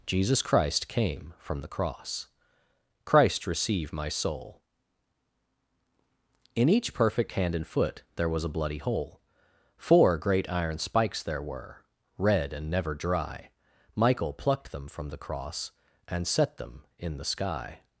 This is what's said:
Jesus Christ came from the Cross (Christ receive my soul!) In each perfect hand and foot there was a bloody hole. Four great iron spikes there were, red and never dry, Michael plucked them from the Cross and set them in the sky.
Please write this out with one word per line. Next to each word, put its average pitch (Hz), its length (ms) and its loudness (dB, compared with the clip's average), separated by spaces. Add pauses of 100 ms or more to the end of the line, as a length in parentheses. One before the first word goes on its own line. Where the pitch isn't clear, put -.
Jesus 95 340 2
Christ - 460 2
came 80 500 -2
from 73 240 -6
the - 60 -10
Cross - 600 -6 (760)
(Christ - 400 6
receive 85 480 -2
my 76 160 -4
soul!) - 500 -6 (2000)
In 123 140 4
each 233 220 2
perfect - 420 0
hand 90 200 0
and 80 140 -2
foot 92 340 0 (140)
there 85 140 0
was 80 140 0
a 82 60 -2
bloody 76 300 -2
hole. 82 420 -4 (560)
Four 117 400 6
great 95 320 0
iron 82 300 -2
spikes - 420 0
there 76 200 -4
were, 71 440 -10 (320)
red 92 340 2
and 73 160 -6
never 80 280 0
dry, 82 560 -2 (440)
Michael 123 380 2
plucked - 380 -2
them 71 160 -8
from 73 220 -8
the 69 120 -10
Cross - 500 -8 (360)
and 87 200 -4
set - 300 0
them 60 260 -12 (140)
in 80 200 -6
the 69 80 -10
sky. 78 560 -6 (200)